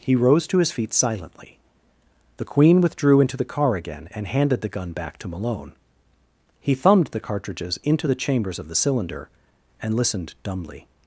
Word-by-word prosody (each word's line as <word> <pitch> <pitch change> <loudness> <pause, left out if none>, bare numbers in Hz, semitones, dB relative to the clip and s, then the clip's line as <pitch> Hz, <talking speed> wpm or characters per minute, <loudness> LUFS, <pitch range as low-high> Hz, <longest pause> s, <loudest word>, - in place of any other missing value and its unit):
He 130 - +2
rose 135 +6 +4
to 185 - 0
his 175 -2 +3
feet 115 -7 -5
silently. 110 -9 -1 0.8
The - - -6
Queen 160 +5 +6
withdrew 145 -5 +4
into 130 -1 0
the 130 - -2
car 145 -2 0
again 85 - -10
and 105 -1 -7
handed 135 +3 0
the 105 - -5
gun 90 -4 -8
back - - -9
to - - -10
Malone. 105 +6 -6 0.9
He 140 - 0
thumbed 180 +6 +5
the 110 - -6
cartridges 95 -4 -6
into 155 +1 +1
the 130 -3 +1
chambers 120 -9 -2
of 75 - -11
the 80 - -7
cylinder 125 - 0 0.5
and 110 0 -2
listened 110 -9 -1
dumbly. 95 -6 -9
125 Hz, 180 wpm, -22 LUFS, 100-145 Hz, 0.9 s, Queen